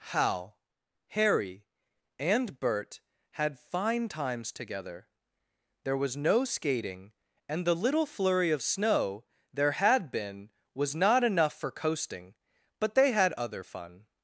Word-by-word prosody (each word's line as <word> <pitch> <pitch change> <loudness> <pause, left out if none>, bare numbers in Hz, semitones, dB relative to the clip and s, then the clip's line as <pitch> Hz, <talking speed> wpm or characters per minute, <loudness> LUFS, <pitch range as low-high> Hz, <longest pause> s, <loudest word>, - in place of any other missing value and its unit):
Hal, 90 +3 -1 0.5
Harry, 105 - +1 0.5
and 195 - 0
Bert 110 -5 -2 0.3
had 150 -3 -2
fine 225 +5 -2
times 125 - -4
together. 95 -6 -9 0.8
There 135 0 -1
was 135 -1 -2
no 160 - +3
skating, 110 - -3 0.3
and 160 +4 -3
the 170 0 +4
little 265 - +2
flurry 185 - +1
of 150 -3 +1
snow 195 - +1 0.3
there 145 0 +2
had 200 - +3
been 100 0 -7 0.2
was 140 +2 -1
not 215 +9 +5
enough 170 -10 +3
for - - -6
coasting, 120 - -4 0.4
but 215 0 -1
they 270 +1 +7
had 190 -5 +4
other 120 -7 -6
fun. 90 +2 -14
150 Hz, 130 wpm, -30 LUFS, -, 0.8 s, they